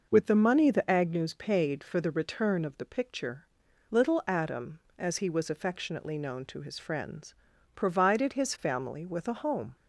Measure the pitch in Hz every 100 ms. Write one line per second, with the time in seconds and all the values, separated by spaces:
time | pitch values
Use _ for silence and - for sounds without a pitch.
0 | _ 220 208 214 220 277 302 208 - 185
1 | 175 170 160 - - 196 151 139 - 180
2 | 165 156 156 - 214 180 151 - 147 -
3 | 247 - 131 131 _ _ _ _ _ 226
4 | 262 330 - 180 160 123 123 156 _ _
5 | 180 170 190 160 160 156 190 180 - 165
6 | - 151 143 127 135 147 143 - - 151
7 | 95 156 - _ _ _ _ - 196 180
8 | 185 220 269 269 269 - 160 127 127 139
9 | 175 170 233 233 302 254 113 127